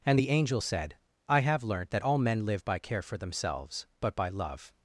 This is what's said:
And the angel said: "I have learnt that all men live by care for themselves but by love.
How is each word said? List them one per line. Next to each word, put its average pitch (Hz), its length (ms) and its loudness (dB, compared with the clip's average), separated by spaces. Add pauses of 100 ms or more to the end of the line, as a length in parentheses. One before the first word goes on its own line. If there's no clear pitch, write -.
And 139 140 6
the 131 120 4
angel 135 320 4
said: 78 360 -4 (300)
"I 143 140 6
have 147 220 2
learnt 95 280 -2
that 104 120 0
all 143 180 2
men 113 260 2
live 104 200 -2
by 95 140 0
care 98 240 -6
for - 160 -8
themselves 78 680 -6 (140)
but 110 140 -2
by 92 140 -2
love. 87 440 -6 (120)